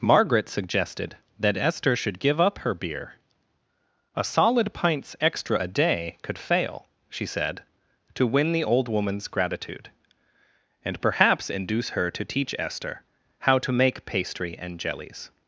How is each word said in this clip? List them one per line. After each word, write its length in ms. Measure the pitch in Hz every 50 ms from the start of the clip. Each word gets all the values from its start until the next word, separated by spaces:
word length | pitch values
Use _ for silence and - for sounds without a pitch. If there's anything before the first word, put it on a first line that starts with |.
| -
Margaret 460 | 107 131 190 220 160 127 110 - -
suggested 640 | - 104 92 87 - 101 87 - - - 92 85 - - _ _ _ -
that 160 | 107 104 98
Esther 400 | 92 117 156 - - - 139 123
should 240 | - - 110 92 95
give 220 | - 135 147 160
up 180 | 180 202 - -
her 140 | - 127 98
beer. 400 | 87 98 85 76 69 - - - _ _ _ _ _ _ _ _ _ _ _ _ _ _ _ _ _ _ _ _
A 80 | - 107
solid 500 | - - 160 175 226 254 247 107 - -
pints 420 | - - 170 160 139 - - - _
extra 380 | 156 160 - - - - 113 90
a 80 | 90
day 500 | 90 95 139 156 175 127 85 82 - - _
could 160 | - - 98 -
fail, 480 | - - 170 185 139 - - - - _ _ _ _ _
she 180 | - - 104
said, 360 | 90 - - 76 78 80 - - _ _ _ _ _ _ _ _ _ _
to 100 | - 131
win 280 | 117 117 139 151 165
the 100 | 170 165
old 240 | 156 - 117 131 127
woman's 400 | 117 110 104 101 101 98 101 -
gratitude, 640 | - - 98 92 87 87 - - - - - - - _ _ _ _ _ _ _ _ _ _ _ _ _ _ _ _ _ _ _
and 160 | 101 95 -
perhaps 500 | - 113 101 - 196 233 196 - - -
induce 400 | - 95 95 92 107 113 120 -
her 200 | - 101 90 87
to 140 | - - 95
teach 300 | - - - 139 - -
Esther 460 | - 82 80 - - - - - - _ _ _ _ _ _ _ _
how 180 | - 135 131 127
to 140 | - -
make 320 | 127 123 131 131 127 - _
pastry 520 | - - 98 90 - - - 92 87 85
and 220 | 87 90 90 87 85
jellies. 520 | - 85 76 76 76 - - - - - _ _ _